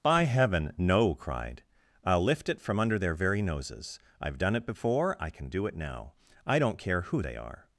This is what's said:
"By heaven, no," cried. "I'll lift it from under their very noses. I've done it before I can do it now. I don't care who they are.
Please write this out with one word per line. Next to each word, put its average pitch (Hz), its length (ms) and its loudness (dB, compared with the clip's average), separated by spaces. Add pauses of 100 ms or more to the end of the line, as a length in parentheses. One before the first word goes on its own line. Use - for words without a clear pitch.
"By 165 200 4
heaven, 117 560 2
no," 92 340 4
cried. 60 480 -6 (420)
"I'll 90 200 4
lift 139 260 0
it 220 100 -4
from 104 200 -2
under 110 180 2
their 92 160 0
very 95 300 0
noses. 71 560 -6 (200)
I've 71 200 -6
done 196 160 2
it - 100 -4
before 131 540 -2
I 80 100 -4
can 71 180 -12
do 92 200 -4
it - 80 -8
now. 67 380 -8 (320)
I 135 120 0
don't 131 220 0
care 90 220 0
who 127 200 -4
they 64 160 -6
are. 57 300 -14 (120)